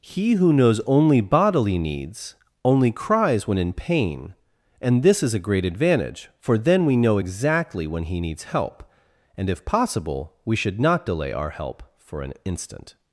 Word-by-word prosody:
He 210 +5 -1
who 185 -6 +4
knows 120 -6 +4
only 140 -1 +4
bodily 105 - +2
needs, 75 -5 -7 0.3
only 130 -1 +4
cries 135 - 0
when 100 -3 0
in 90 -1 -2
pain; 95 - -3 0.5
and 125 0 +2
this 200 +1 +5
is 130 -7 -1
a - - -1
great 95 +1 -1
advantage, 135 - -1
for 115 - +1
then 175 +9 +3
we 130 -3 +3
know 115 -4 +3
exactly 100 - -2
when 80 +1 -6
he 85 +1 -6
needs 80 -3 -8
help, - - -5 0.5
and 95 0 -4
if 95 - -5
possible 70 +3 -3
we 110 - -1
should 105 -1 -3
not 165 +5 +2
delay 80 - -4
our - - -5
help - - -11
for 75 - -12
an 70 0 -10
instant. 90 -3 -10
110 Hz, 175 wpm, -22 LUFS, 90-150 Hz, 0.5 s, this